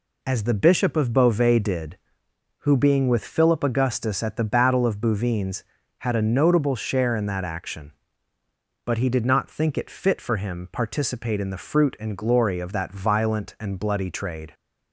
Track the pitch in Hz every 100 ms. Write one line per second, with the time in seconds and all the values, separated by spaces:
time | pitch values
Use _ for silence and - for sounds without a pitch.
0 | _ _ - 127 104 104 160 185 185 160
1 | 127 120 123 107 120 120 104 87 78 -
2 | _ _ _ _ _ _ 147 135 143 139
3 | 131 120 - - 165 165 143 120 135 -
4 | 113 101 110 - 110 123 127 127 120 104
5 | 113 104 120 110 95 92 _ _ _ _
6 | 127 113 107 123 160 170 143 127 - 131
7 | 127 113 104 98 90 82 - 80 71 _
8 | _ _ _ _ _ _ _ _ - 113
9 | 127 123 117 131 - - 160 139 - -
10 | - - - 104 101 87 90 - 113 -
11 | 139 117 120 104 98 95 - 151 143 -
12 | 110 98 110 123 110 90 90 98 92 95
13 | 104 107 110 110 98 - 107 95 104 101
14 | 92 - 95 82 78 _ _ _ _